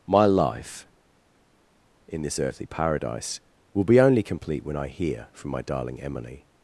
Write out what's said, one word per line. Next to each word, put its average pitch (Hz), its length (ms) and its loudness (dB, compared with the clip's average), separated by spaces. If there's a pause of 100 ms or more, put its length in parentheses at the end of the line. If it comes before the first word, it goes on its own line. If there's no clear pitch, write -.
My 98 180 8
life, 78 600 0 (1200)
in 80 140 -8
this 73 160 -6
earthly 67 260 -6
paradise, 71 760 -4 (340)
will 98 120 2
be 120 160 8
only 131 200 6
complete 78 440 -6
when 76 100 -6
I 71 120 -4
hear 65 440 -6
from - 200 -12
my 65 100 -6
darling 64 400 -6
Emily. 65 440 -12 (180)